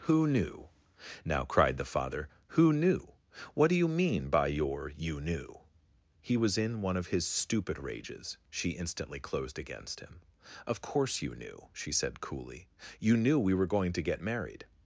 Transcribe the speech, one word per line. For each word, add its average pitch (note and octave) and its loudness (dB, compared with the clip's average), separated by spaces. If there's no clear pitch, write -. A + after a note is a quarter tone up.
"Who D#3+ 6
knew?" A#2+ 0
now C#2+ 0
cried C2+ 6
the C2+ -2
father. C#2 -2
"Who D#3+ 8
knew? D#3 0
What D3+ 6
do F3 4
you F3 4
mean D#3+ 0
by C#2+ 4
your C#2+ -2
'you D2+ -4
knew'?" D#2+ -4
He B2 2
was A2+ 2
in A2 0
one F#2 2
of F2+ -2
his F2 2
stupid F#2 -2
rages, A#1 -10
she - -2
instantly D2 -6
closed C2+ -4
against - -10
him. - -16
"Of - -2
course - 0
you A#1+ -6
knew," G1+ -14
she - -8
said B1 -2
coolly. B1 -10
"You A2 4
knew A#2+ 4
we F#2+ 4
were F#2 4
going F#2 2
to E2+ -2
get D2+ -2
married." G2+ -6